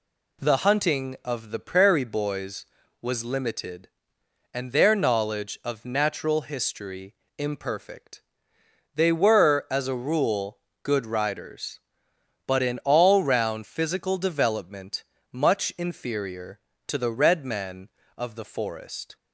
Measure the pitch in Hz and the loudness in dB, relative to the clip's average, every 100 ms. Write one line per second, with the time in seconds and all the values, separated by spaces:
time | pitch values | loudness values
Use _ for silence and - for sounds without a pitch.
0 | _ _ _ _ 143 135 202 208 180 139 | _ _ _ _ 0 2 2 2 2 -2
1 | 131 131 - 120 110 110 - 180 202 165 | -4 -8 -6 -6 -4 -8 0 4 4 4
2 | 120 107 104 98 98 - - _ _ _ | 0 -2 -2 -4 -6 -12 -18 _ _ _
3 | 120 123 117 135 123 - 90 90 95 _ | -4 -4 -2 -2 -2 -4 -10 -12 -16 _
4 | _ _ _ _ _ 123 127 139 196 214 | _ _ _ _ _ -10 -2 4 4 4
5 | 147 113 107 107 104 - 120 110 123 131 | 2 2 0 -2 -6 -8 -8 -8 -6 -2
6 | 151 - 156 156 135 139 - - 101 95 | -2 -2 0 0 -2 -6 -6 -6 -10 -8
7 | 95 _ _ - 147 143 131 107 - 123 | -12 _ _ -6 -6 -4 -6 -6 -8 -16
8 | _ - _ _ _ _ _ _ _ 147 | _ -20 _ _ _ _ _ _ _ 2
9 | 165 165 202 220 160 143 - 135 131 127 | 2 6 6 8 6 4 0 -2 -2 -4
10 | 127 160 127 104 98 - _ _ - 143 | -2 0 2 0 -2 -10 _ _ 0 0
11 | 113 110 107 92 85 - - - _ _ | 2 0 0 -4 -12 -12 -14 -14 _ _
12 | _ _ _ _ - 131 127 123 139 151 | _ _ _ _ -2 0 0 -2 2 6
13 | 185 196 147 123 113 110 107 - 160 165 | 6 6 4 2 2 -2 -8 -4 -2 -2
14 | 185 190 185 147 120 110 90 98 95 - | -2 -2 -2 2 2 0 -6 -12 -10 -12
15 | _ _ _ 127 147 196 - - 175 - | _ _ _ 0 2 2 -4 -4 -6 -4
16 | 127 107 98 90 90 101 _ _ - 131 | -4 -4 -4 -8 -12 -14 _ _ -8 -2
17 | 120 113 151 175 131 107 95 92 95 _ | -2 2 2 2 -2 -6 -6 -10 -16 _
18 | _ - 120 110 107 - 101 82 - - | _ -10 -8 -8 -10 -4 -4 -6 -10 -12
19 | - - _ | -14 -20 _